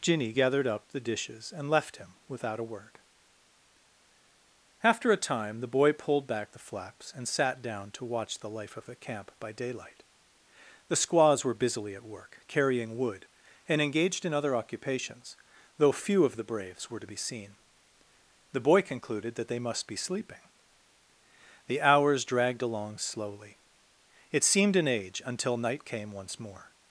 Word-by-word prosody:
Jinny 145 -10 +2
gathered 135 +3 +3
up 105 -4 -4
the 140 - -5
dishes 110 -1 -5
and 145 -1 -7
left 155 -1 +2
him 95 -3 -19
without 115 -4 -6
a 115 - -5
word. 115 - -15 1.8
After 230 +1 +5
a 205 - +6
time 110 - -3
the 125 - -6
boy 140 +4 +6
pulled 145 -1 0
back 105 -5 -5
the - - -20
flaps - - -12
and 125 -2 -9
sat 130 +1 +1
down 105 -4 -8
to 130 - -10
watch 115 -3 -4
the 105 - -10
life 105 -1 -10
of - - -12
the - - -14
camp - - -11
by 110 -1 -10
daylight. 120 +1 -9 0.9
The - - +1
squaws 155 -4 +6
were 125 -3 0
busily 105 -5 -2
at 95 - -15
work, 110 - -17
carrying 125 -6 +1
wood 115 -7 -3 0.4
and 155 -2 +3
engaged 170 +6 +2
in 175 - -1
other 145 -2 +1
occupations, 125 +1 -5 0.4
though 145 -2 +7
few 200 -3 +3
of 125 -4 0
the 115 - -6
braves 95 -6 -8
were - - -9
to - - -14
be - - -15
seen. 100 -3 -7 1.0
The 135 - -2
boy 170 +9 +7
concluded 115 -4 -7
that 115 - -6
they 120 - -3
must 120 -1 -3
be - - -10
sleeping. 190 +4 -5 1.3
The - - -1
hours 145 -2 +7
dragged 125 0 +1
along 105 -3 -4
slowly. 105 -1 -7 0.7
It - - +4
seemed 200 -1 +7
an 170 -5 +5
age 100 -7 -1
until 125 0 -1
night 120 +4 -3
came 105 -3 -8
once 95 -2 -10
more. 100 -5 -15
120 Hz, 170 wpm, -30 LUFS, 110-145 Hz, 1.8 s, though